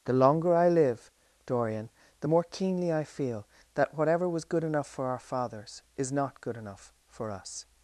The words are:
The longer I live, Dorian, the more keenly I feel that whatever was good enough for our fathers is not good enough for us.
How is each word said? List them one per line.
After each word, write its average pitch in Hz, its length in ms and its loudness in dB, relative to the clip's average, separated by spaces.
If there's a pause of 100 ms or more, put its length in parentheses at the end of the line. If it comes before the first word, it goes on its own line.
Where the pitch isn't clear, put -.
The 123 80 -2
longer 156 420 4
I 175 120 6
live, 156 440 2 (340)
Dorian, 113 440 -2 (320)
the 160 60 -4
more 165 180 4
keenly 180 480 -2
I 156 120 0
feel 120 420 -6 (280)
that 143 200 0
whatever 165 360 2
was 165 140 -4
good 165 200 0
enough 151 240 -2
for 131 200 -6
our 127 120 -4
fathers 113 640 -8 (160)
is 131 140 -4
not 139 280 -4
good 120 160 -8
enough 104 380 -14 (140)
for 110 220 -8
us. - 360 -12 (180)